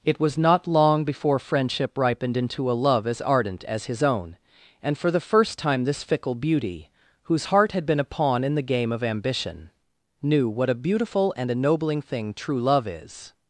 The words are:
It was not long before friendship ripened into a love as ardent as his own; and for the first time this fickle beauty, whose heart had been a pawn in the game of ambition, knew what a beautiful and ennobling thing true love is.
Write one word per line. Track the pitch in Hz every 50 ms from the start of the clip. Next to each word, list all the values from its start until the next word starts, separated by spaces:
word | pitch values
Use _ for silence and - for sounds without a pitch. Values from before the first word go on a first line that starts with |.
| _
It | 156 151 -
was | 151 151 -
not | 156 160 165 175 180 -
long | 175 165 156 151 151 151 151 151
before | 147 139 - - 151 139
friendship | 127 - - 160 139 131 127 - - 139 123 _
ripened | 139 131 123 120 _ 131 123 117
into | 127 123 120 - - 135 123
a | 120
love | 120 131 143 131 113 101
as | 117 120 -
ardent | - 131 139 127 110 101 92 87 -
as | - 110 110 -
his | - 123 107
own; | 147 143 127 101 87 82 85 _ _ _ _ _ _ _ _ _
and | - 143 147
for | - - 175
the | 165 175
first | - - - 220 226 - - -
time | - 151 135 127 123
this | 135 143 - -
fickle | - 160 - - 139 123
beauty, | 120 123 156 160 147 117 95 87 78 80 _ _ _ _ _ _ _ _
whose | - 165 151 -
heart | - 190 202 208 214
had | - 190 156
been | 147 156 143
a | 135
pawn | _ - - 156 139 127 120 131
in | 139 151
the | 151
game | 135 123 131 123 120 113
of | 117 113
ambition, | 123 113 110 107 98 131 127 - - 90 80 80 80 80 _ _ _ _ _ _ _ _ _ _
knew | - 143 151 147 131 113
what | 107 120 127 123
a | 123
beautiful | 117 127 170 202 220 240 - - 202 196 196 -
and | - 127 123
ennobling | 120 123 131 143 165 156 160 156 151 151
thing | - - 135 120 107 107 104
true | - - - 143 123
love | 120 135 143 139 117
is. | 104 85 80 78 - - - - - _ _ _